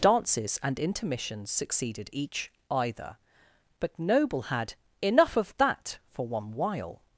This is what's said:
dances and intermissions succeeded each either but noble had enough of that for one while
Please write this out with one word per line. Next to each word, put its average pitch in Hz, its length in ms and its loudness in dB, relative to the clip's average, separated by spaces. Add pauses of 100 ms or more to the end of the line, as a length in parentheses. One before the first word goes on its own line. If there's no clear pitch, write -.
dances 196 600 4
and 135 160 -2
intermissions 135 720 -4
succeeded 113 600 -4
each - 400 -6 (180)
either 123 480 -2 (600)
but - 200 -4
noble 196 440 2
had 117 320 -4 (260)
enough 226 360 6
of 214 200 0
that - 420 0 (120)
for 123 160 -6
one 107 280 -4
while 135 460 -4 (160)